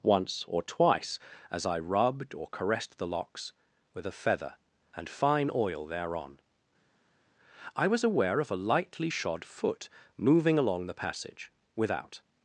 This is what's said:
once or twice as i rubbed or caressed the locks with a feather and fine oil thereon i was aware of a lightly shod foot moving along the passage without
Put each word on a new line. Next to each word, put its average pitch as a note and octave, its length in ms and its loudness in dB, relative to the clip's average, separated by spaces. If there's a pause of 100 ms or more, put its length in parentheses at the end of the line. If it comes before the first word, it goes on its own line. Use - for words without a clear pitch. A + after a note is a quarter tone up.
once G2 440 4
or F2 160 -2
twice - 560 2 (320)
as F2 120 -4
i F2 140 -2
rubbed A#2 560 0
or D#2 140 -10
caressed - 500 -4
the F#2 100 -6
locks - 460 -8 (400)
with F2 120 -10
a F#2+ 60 -4
feather D2+ 440 -2 (400)
and E2+ 120 -8
fine C#3+ 460 2
oil F2 320 -2
thereon E2 540 -6 (1400)
i D3+ 120 2
was A3+ 160 2
aware B2+ 360 4
of D3+ 120 -4
a G2 60 0
lightly D3+ 520 0
shod E2+ 380 -4
foot - 440 -4 (280)
moving D#3 420 4
along F#2 280 0
the F2+ 140 -10
passage - 500 -8 (240)
without G2 460 -2 (240)